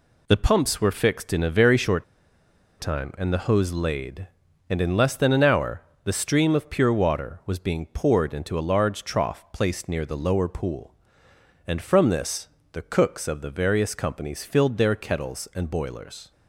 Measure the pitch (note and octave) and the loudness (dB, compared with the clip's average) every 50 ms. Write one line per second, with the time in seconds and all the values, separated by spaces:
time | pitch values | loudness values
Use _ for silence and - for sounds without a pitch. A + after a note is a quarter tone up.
0 | _ _ _ _ _ _ - - - - G#3+ G#3 C#3+ - - - A2 G2+ - - | _ _ _ _ _ _ 2 4 6 4 4 4 4 0 0 0 0 0 0 2
1 | - A2 - - - - G2 E2 E2+ E2 D#2+ G#2+ A#2 A#2+ B2+ B2+ - - G2 E2 | 2 2 2 0 -6 -4 -2 0 0 2 4 6 6 6 6 4 2 0 0 0
2 | - _ _ _ _ _ _ _ _ _ _ _ _ _ _ _ - F2 D#2 C#2 | -2 _ _ _ _ _ _ _ _ _ _ _ _ _ _ _ -6 -6 -4 -4
3 | C2+ C#2+ - - F#2 F#2 F2+ F2 - - A2 G2+ F#2+ F2 F2 E2+ E2+ E2 D2+ C#2 | -6 -8 -8 -4 -2 -2 -2 -2 2 2 2 2 2 0 -2 -2 -2 -2 -2 -4
4 | C2 B1 C2 F2+ F#2+ - _ _ _ _ _ _ _ _ F#2 F2 F2+ F2 F2+ G2+ | -6 -10 -12 -14 -16 -16 _ _ _ _ _ _ _ _ -2 0 0 0 2 2
5 | B2+ C#3 - - C#3+ C3 C3+ C3+ C#3+ D3 B2 E2+ C2+ A#1 A1+ - _ _ _ _ | 2 0 0 0 0 2 4 4 4 4 4 2 0 -2 -8 -10 _ _ _ _
6 | _ G2 G2 - - - C#3+ D3 D#3 D#3+ D#3 D3 - - - - C3 A#2+ A#2+ G#2+ | _ -6 -4 -4 -2 0 2 2 2 2 2 0 -2 -4 -2 2 2 2 4 4
7 | F#2 E2 D2+ - C#2 A#1+ - - _ - F#2 F2 _ G2 E2 D#2+ D#2+ - _ - | 2 2 2 -2 -6 -10 -12 -12 _ -6 -6 -4 _ -4 -2 -2 -6 -8 _ -2
8 | - D3 A#2+ F#2 D#2+ D2 D2 D2 D2 - F2+ E2 D#2+ E2+ F#2+ G2+ G#2+ G#2+ G2+ - | 2 2 4 4 2 0 -4 -8 -8 -6 -4 -4 -2 0 2 2 2 0 -2 -6
9 | - - - G#2+ D2+ A1+ - - - _ - - G#2+ F#2 F2 - - - E2+ D#2+ | -12 -4 -2 -2 -2 -2 -4 -10 -16 _ -4 -2 -2 0 0 -4 -6 -4 -4 -4
10 | D#2 C#2 D2+ C#2+ D2+ F2+ F#2+ G2 F2+ F2 - - - F#2 D#2 - - - _ _ | -4 -4 -6 -4 0 0 2 2 0 -2 -4 -6 -4 -4 -4 -6 -10 -18 _ _
11 | _ _ _ _ _ - _ _ _ _ _ _ _ - E2+ E2+ - - - G3 | _ _ _ _ _ -20 _ _ _ _ _ _ _ -4 -4 -4 0 4 4 4
12 | F#3 A#2 F2 D2 A1+ - - - - _ _ _ _ _ - E2+ - _ - - | 6 4 2 0 -2 -6 -8 -8 -10 _ _ _ _ _ -12 -12 -12 _ 2 2
13 | D#3+ - - - - - D#2 D2 C#2+ C#2+ C#2 E2+ F2+ F#2+ G#2 G#2+ G#2+ - - - | 2 2 0 -8 -6 -6 -6 -6 -6 -8 -4 -2 0 2 2 2 0 -2 -4 -4
14 | - D#2 C#2+ - D2+ D2 D2 - - - - C#3+ C#3 C3+ A#2 G2+ A2+ G#2+ G#2+ - | -4 -6 -4 -6 -8 -8 -8 -10 -12 0 2 2 2 2 2 2 2 2 2 -2
15 | - - F2+ D2+ C#2+ C2 B1+ - - - _ F#2 F2+ D#2 F2 E2+ C#2+ C2 B1 A1+ | -2 -4 -4 -4 -4 -8 -8 -10 -14 -8 _ -6 -4 -2 -2 -4 -4 -4 -8 -12
16 | G1+ - - - - - _ _ _ | -14 -16 -18 -20 -20 -20 _ _ _